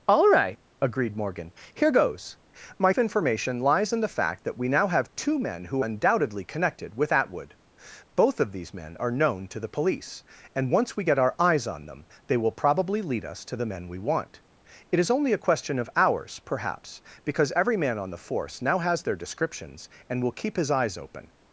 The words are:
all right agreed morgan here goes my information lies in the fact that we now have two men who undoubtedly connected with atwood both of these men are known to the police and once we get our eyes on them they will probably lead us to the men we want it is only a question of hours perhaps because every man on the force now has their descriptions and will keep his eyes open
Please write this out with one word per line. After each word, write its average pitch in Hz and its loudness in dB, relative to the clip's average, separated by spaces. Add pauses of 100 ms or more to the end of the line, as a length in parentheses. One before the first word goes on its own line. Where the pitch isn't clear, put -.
all 302 8
right 110 4 (220)
agreed 120 0
morgan 92 -6 (220)
here 302 4
goes 139 0 (400)
my 185 4
information 131 0
lies 156 2
in 226 0
the 214 -4
fact 85 -2
that - -4
we 123 -2
now 147 4
have 165 0
two 302 -2
men 92 -4
who 131 -2
undoubtedly 113 0
connected 151 -4
with 147 0
atwood 90 -2 (600)
both 233 4
of 104 0
these 90 -10
men 82 -12
are 123 -2
known 120 0
to 110 -10
the 107 -6
police - -4 (300)
and 131 0
once 220 0
we 196 -4
get 151 2
our 131 4
eyes 160 4
on 76 -8
them 69 -16 (220)
they 127 4
will 113 2
probably 180 2
lead 120 -2
us - -10
to 123 -6
the 117 -2
men 90 -8
we 90 -8
want 123 -4 (500)
it 170 4
is 175 0
only 269 4
a - -2
question 147 2
of 113 -6
hours 151 2
perhaps - -8 (220)
because 147 0
every 208 2
man 127 0
on 95 -6
the 87 -12
force 98 -6
now 156 2
has 175 0
their 107 -2
descriptions 82 -8 (200)
and 127 -2
will 120 0
keep 214 -6
his 147 -2
eyes 123 0
open - -14 (200)